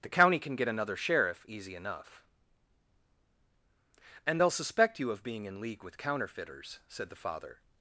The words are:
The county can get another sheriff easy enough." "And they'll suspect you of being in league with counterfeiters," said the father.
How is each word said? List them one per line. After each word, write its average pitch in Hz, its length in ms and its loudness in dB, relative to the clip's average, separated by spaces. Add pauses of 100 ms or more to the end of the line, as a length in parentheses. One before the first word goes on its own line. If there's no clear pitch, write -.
The - 80 -12
county 180 300 8
can 139 160 -6
get 120 140 0
another 107 280 -2
sheriff 107 520 0
easy 98 260 -12
enough." 90 480 -10 (2000)
"And 165 120 0
they'll 175 120 6
suspect 226 480 2
you 127 120 -2
of 101 120 -6
being 110 240 -8
in 98 120 -10
league 110 240 -8
with 90 140 -14
counterfeiters," 95 880 -6
said - 220 -10
the - 140 -18
father. - 400 -8 (180)